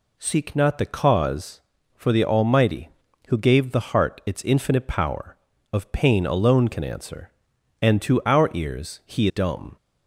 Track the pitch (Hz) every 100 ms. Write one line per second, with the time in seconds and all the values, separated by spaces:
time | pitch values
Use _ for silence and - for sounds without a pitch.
0 | _ _ - 160 - 147 147 - - -
1 | 143 104 71 69 - - _ _ _ _
2 | 123 113 - 110 110 131 117 80 71 _
3 | _ _ _ 120 123 131 131 123 - 110
4 | 78 - - - - 135 - 131 - -
5 | 76 62 - _ _ _ _ 101 - -
6 | 143 104 85 87 113 131 117 - 67 52
7 | - - 92 _ _ _ _ _ 113 107
8 | - 127 110 139 160 87 73 64 71 -
9 | _ - 101 - 92 71 - - _ _